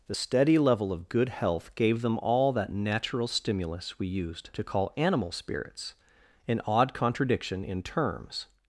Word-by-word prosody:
The -, -, -4 dB
steady 150 Hz, +5 st, +5 dB
level 115 Hz, -9 st, +3 dB
of 90 Hz, 0 st, -9 dB
good 125 Hz, +1 st, +2 dB
health 85 Hz, -7 st, -3 dB
gave 115 Hz, 0 st, +3 dB
them 115 Hz, -2 st, 0 dB
all 130 Hz, +5 st, +3 dB
that 105 Hz, -5 st, -2 dB
natural 110 Hz, +4 st, -1 dB
stimulus 90 Hz, -7 st, -3 dB
we 95 Hz, -, -3 dB
used 90 Hz, -3 st, -6 dB
to -, -, -4 dB
call -, -, -2 dB
"animal -, -, +1 dB
spirits" -, -, -7 dB, 0.5 s
an 115 Hz, -1 st, 0 dB
odd 125 Hz, +5 st, +4 dB
contradiction 120 Hz, -6 st, 0 dB
in 95 Hz, -2 st, -5 dB
terms. 90 Hz, -2 st, -4 dB
110 Hz, 160 wpm, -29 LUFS, 95-120 Hz, 0.5 s, steady